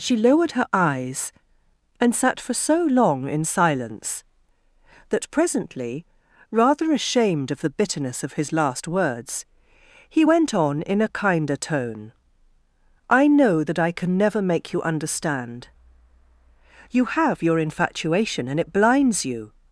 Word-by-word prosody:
She 250 - +1
lowered 285 +9 +4
her 245 0 0
eyes 140 -8 0 0.7
and 240 -1 +3
sat 255 +1 +2
for 250 - -5
so 315 +7 +2
long 225 - +2
in 150 +2 -2
silence 135 - -1 0.9
that - - -3
presently, 175 - -3 0.4
rather 285 +9 +3
ashamed 205 - +1
of 145 - -6
the 160 - -1
bitterness 140 - -3
of 150 - -7
his 155 -3 -4
last 155 -1 -1
words, 160 -10 -3 0.6
he 315 -1 +4
went 320 -5 +4
on 155 -3 0
in 200 +3 0
a 220 - 0
kinder 160 -8 0
tone: 115 -8 -6 1.0
"I 265 +4 +6
know 260 - +5
that 170 +3 -4
I 165 0 +2
can 180 +1 -3
never 210 +1 +2
make 170 -4 -2
you 175 - -2
understand. 145 -6 -4 1.2
You 250 0 +2
have 310 - 0
your 165 0 +2
infatuation 165 - -1
and 145 +5 -3
it 160 -1 -3
blinds 230 - +4
you. 115 -4 -8
170 Hz, 140 wpm, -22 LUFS, 145-240 Hz, 1.2 s, I